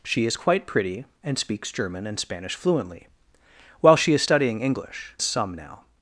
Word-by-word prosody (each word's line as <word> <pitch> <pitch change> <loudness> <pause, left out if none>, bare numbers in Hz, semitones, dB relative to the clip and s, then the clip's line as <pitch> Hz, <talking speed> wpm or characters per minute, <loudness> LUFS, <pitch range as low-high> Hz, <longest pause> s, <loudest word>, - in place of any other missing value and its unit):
She 115 - 0
is 115 - 0
quite 180 +2 +1
pretty, 95 +7 -3 0.2
and 140 -3 -4
speaks 110 -4 -4
German 95 +2 -6
and 105 -1 -7
Spanish 90 0 -6
fluently, 130 - -2 0.7
while 160 0 +10
she 160 0 +3
is 145 - +3
studying 135 -8 +2
English, 135 0 -5
some 90 - -1
now. 75 -5 -17
115 Hz, 170 wpm, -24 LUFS, 90-145 Hz, 0.7 s, while